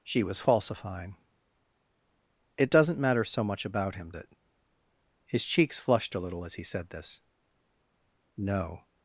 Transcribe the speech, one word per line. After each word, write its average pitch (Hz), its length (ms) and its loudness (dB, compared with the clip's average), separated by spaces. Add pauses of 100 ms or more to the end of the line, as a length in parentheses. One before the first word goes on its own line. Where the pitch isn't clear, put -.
She 120 200 0
was 92 180 0
falsifying. 98 760 0 (1400)
"It 135 140 2
doesn't 156 280 6
matter 127 240 2
so 113 200 -2
much 101 220 -4
about 98 300 -2
him, 85 180 -10
it?" 82 160 -14 (960)
His - 180 0
cheeks - 360 2
flushed - 340 2
a 95 60 -2
little 87 260 -6
as 85 100 -6
he 87 80 -10
said 87 280 -4
this. - 320 -10 (1120)
"No." 95 480 -4 (200)